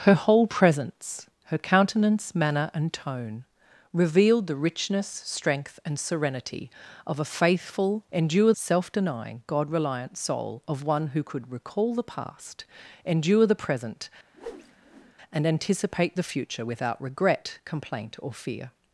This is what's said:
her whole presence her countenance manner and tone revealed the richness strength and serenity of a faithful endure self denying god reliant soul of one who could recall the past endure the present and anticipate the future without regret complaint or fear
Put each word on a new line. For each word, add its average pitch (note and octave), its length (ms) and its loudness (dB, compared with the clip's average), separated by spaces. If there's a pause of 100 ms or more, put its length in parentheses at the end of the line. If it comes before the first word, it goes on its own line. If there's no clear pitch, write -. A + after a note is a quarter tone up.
her G3+ 100 10
whole A3 320 6
presence - 800 2 (160)
her D#3 160 -4
countenance G#3 720 2
manner D3+ 400 0
and D#3+ 180 -2
tone B2 540 -10 (480)
revealed F#3 540 4
the D#3+ 80 -4
richness E3+ 680 -4
strength - 640 -4
and D3 140 -4
serenity C#3 720 -4 (340)
of D3+ 140 -6
a D3+ 120 -4
faithful F#3+ 800 0
endure F3 440 4
self - 360 0
denying A#2+ 560 -4
god D3 220 0
reliant C#3 480 -4
soul A#2 500 -6
of C#3 160 -6
one D3+ 260 0
who D3 140 -2
could B2 300 -10
recall G#3+ 420 -4
the A#3+ 80 -2
past - 640 -12 (400)
endure F3 400 4
the F#3 100 2
present A#2+ 540 -4 (1200)
and D3+ 140 0
anticipate F3 680 0
the F3+ 80 -2
future - 420 -6
without A#2+ 340 -4
regret C3+ 680 -2
complaint A#2 520 -8
or B2 160 -8
fear B2 380 -10 (220)